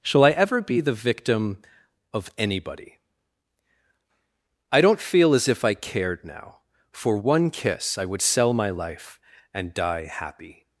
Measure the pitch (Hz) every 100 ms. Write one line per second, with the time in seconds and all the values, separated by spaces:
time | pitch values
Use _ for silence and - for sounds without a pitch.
0 | - 143 139 156 196 247 208 123 147 110
1 | 120 113 - 113 107 95 _ _ _ _
2 | _ 110 92 - 104 95 80 71 - _
3 | _ _ _ _ _ _ _ _ _ _
4 | _ _ _ _ _ _ _ 135 185 208
5 | - 180 170 131 131 117 113 101 - 107
6 | 92 87 82 78 - - _ _ _ -
7 | 120 104 110 156 170 - 117 - - -
8 | 92 95 - - 120 117 101 87 82 78
9 | - - _ - _ 98 87 87 87 85
10 | 80 - 78 - 82 - _ _